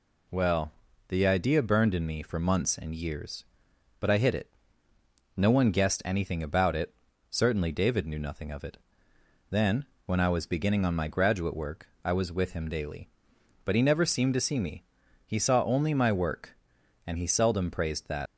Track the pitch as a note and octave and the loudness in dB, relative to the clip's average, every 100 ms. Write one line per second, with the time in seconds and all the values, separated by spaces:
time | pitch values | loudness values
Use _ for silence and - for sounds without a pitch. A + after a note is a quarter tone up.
0 | _ _ _ F#2 F2+ E2 D2+ _ _ _ | _ _ _ -2 2 0 -2 _ _ _
1 | _ F#2 F#2+ F#2+ A#2+ D3+ G#2+ G#2 A2 F2+ | _ 2 2 2 2 0 2 2 4 2
2 | D#2+ D#2 - E2 F2 F#2 C#2+ - D#2+ E2 | -2 -4 -6 -2 2 2 0 -6 -6 -6
3 | E2 D2 - - - _ _ _ _ _ | -4 -6 -8 -14 -18 _ _ _ _ _
4 | G2 G#2 B2 F#2+ - _ _ _ _ _ | 0 2 2 0 -8 _ _ _ _ _
5 | _ _ _ - G2+ C3 A#2+ F2+ F#2+ - | _ _ _ 2 4 6 4 4 2 0
6 | - F#2+ F#2+ E2+ D2+ F2 F#2 D#2 E2 _ | -2 -2 -2 -4 0 2 2 0 -4 _
7 | _ _ _ - A#2+ G#2+ E2+ D2 G#2 A#2 | _ _ _ 0 2 2 0 0 0 0
8 | D#2 D2+ D2 - D2+ D2 D2 - _ _ | -4 -6 -6 -8 -10 -8 -10 -14 _ _
9 | _ _ _ _ _ G2+ G#2 A#2 - _ | _ _ _ _ _ 0 2 0 -4 _
10 | - F#2 F2+ F2 D#2+ E2+ G2 G#2 F#2 E2 | -2 0 2 0 -2 -2 0 0 0 0
11 | D#2 - F#2+ G2+ E2 D#2+ D2 D#2+ - _ | -2 0 0 0 -4 -4 -8 -8 -16 _
12 | F2+ F#2 F2 E2+ F2+ E2+ D#2+ D#2 D2 E2+ | -2 -2 -2 -2 -4 -4 -4 -4 -6 -10
13 | - _ _ _ _ _ - G#2 C3+ D3+ | -16 _ _ _ _ _ 0 2 4 2
14 | E3 - C3 B2+ - C#3 F2 D#2+ _ _ | 0 0 0 0 -2 -2 -4 -6 _ _
15 | _ _ _ G#2+ - B2+ - C3 D3+ C#3+ | _ _ _ -2 2 2 2 0 0 2
16 | A#2+ G2 E2+ - - _ _ _ _ _ | 2 2 0 -4 -12 _ _ _ _ _
17 | - E2+ E2+ - A#2 G2 F2 - D#2+ D2+ | -8 -4 -2 2 2 2 -2 -2 -4 -4
18 | - D2 C2+ | -6 -6 -6